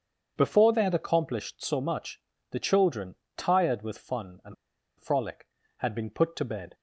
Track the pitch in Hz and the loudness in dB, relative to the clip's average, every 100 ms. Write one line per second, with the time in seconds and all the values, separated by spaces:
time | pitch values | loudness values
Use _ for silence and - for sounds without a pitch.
0 | _ _ _ - 139 208 226 226 208 170 | _ _ _ 0 4 6 6 4 0 -2
1 | - 165 156 113 - _ - 139 147 135 | 0 0 0 -6 -6 _ -4 -2 -2 -4
2 | - - _ _ _ 123 - 196 185 117 | -8 -16 _ _ _ -8 0 4 4 0
3 | 92 - _ - - 185 170 117 110 - | -10 -12 _ -6 0 2 2 0 -4 -8
4 | - 123 95 90 104 98 _ _ _ _ | -6 -6 -6 -16 -18 -20 _ _ _ _
5 | - - 101 - - _ _ _ 123 107 | -2 -2 -2 -10 -20 _ _ _ -4 -4
6 | 110 - 165 - 123 107 87 - | -6 0 -2 0 -6 -6 -10 -16